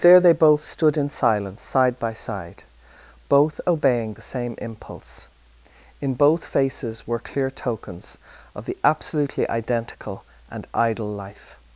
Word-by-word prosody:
There 180 +1 +10
they 175 -2 +7
both 150 -2 +5
stood 155 -1 +2
in 145 -1 +1
silence, 105 -7 +1
side 130 -2 +2
by 115 -1 -2
side, 100 -6 -5 0.7
both 150 +2 +4
obeying 125 -10 +2
the - - -16
same 120 -2 -2
impulse; 115 -2 -8 0.7
in 135 -2 -1
both 150 +5 +4
faces 130 -4 -1
were 120 0 -2
clear 135 +1 -2
tokens 110 -9 -5 0.4
of - - -8
the - - -5
absolutely 150 -2 +1
identical 115 -3 -3 0.2
and - - -9
idle 110 -2 0
life. 100 0 -11
125 Hz, 140 wpm, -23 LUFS, 110-145 Hz, 0.7 s, There